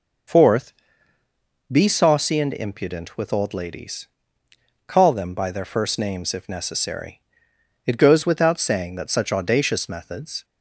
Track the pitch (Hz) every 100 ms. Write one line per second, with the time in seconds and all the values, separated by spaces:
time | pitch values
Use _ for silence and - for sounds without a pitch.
0 | _ _ _ 170 135 113 - _ _ _
1 | _ _ _ _ _ _ _ 135 202 -
2 | 165 151 - 151 143 - 104 - 92 87
3 | 85 - 107 104 101 98 87 76 - -
4 | - _ _ _ _ _ _ _ - 185
5 | 185 113 90 92 95 95 92 113 107 -
6 | 104 92 87 95 - 90 - - - 87
7 | 82 - _ _ _ _ _ _ - 117
8 | 143 156 175 160 165 175 - 104 87 90
9 | 80 - 107 98 90 123 143 107 - 87
10 | - 87 156 - _ _